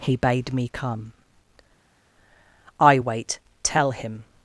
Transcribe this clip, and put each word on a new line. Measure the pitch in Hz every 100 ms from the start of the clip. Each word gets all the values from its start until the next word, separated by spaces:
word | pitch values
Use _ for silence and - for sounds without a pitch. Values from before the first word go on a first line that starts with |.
He | -
bade | 127 131 127 123
me | 131 120
come. | - 131 110 110 - _ _ _ _ _ _ _ _ _ _ _ _ _ _ - -
I | 147 135
wait. | 123 113 - - _ _
Tell | - 156 139
him." | 123 113 110 - _